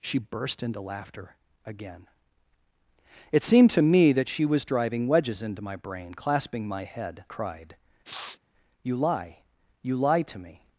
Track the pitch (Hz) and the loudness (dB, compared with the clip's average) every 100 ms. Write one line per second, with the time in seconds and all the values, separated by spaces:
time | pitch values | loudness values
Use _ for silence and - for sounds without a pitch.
0 | - 135 107 110 131 - 120 110 98 98 | -2 -4 -4 -8 -6 -6 -6 -6 -8 -10
1 | 101 - 98 _ _ _ - 104 98 85 | -12 -16 -18 _ _ _ -18 -14 -14 -16
2 | - _ _ _ _ _ _ _ _ _ | -20 _ _ _ _ _ _ _ _ _
3 | _ - - 151 - 240 240 - 156 180 | _ -20 0 2 6 8 8 8 6 6
4 | 160 131 131 - 151 147 - 127 117 117 | 6 4 0 -2 0 0 -2 -2 -2 -2
5 | 123 160 131 101 110 98 104 98 101 92 | 2 2 2 -6 -8 -8 -10 -12 -10 -10
6 | 90 - - 143 - 120 107 98 95 - | -12 -8 -2 -2 -2 -6 -6 -8 -10 -10
7 | 98 85 - - 104 80 80 - _ _ | -10 -12 -16 -10 -10 -10 -18 -20 _ _
8 | - - - - _ _ _ _ 127 123 | -16 -14 -14 -18 _ _ _ _ -6 -2
9 | 151 131 87 - _ _ _ _ 127 127 | 0 -2 -8 -20 _ _ _ _ -6 -2
10 | 139 170 160 101 90 82 _ | 2 0 -2 -10 -16 -20 _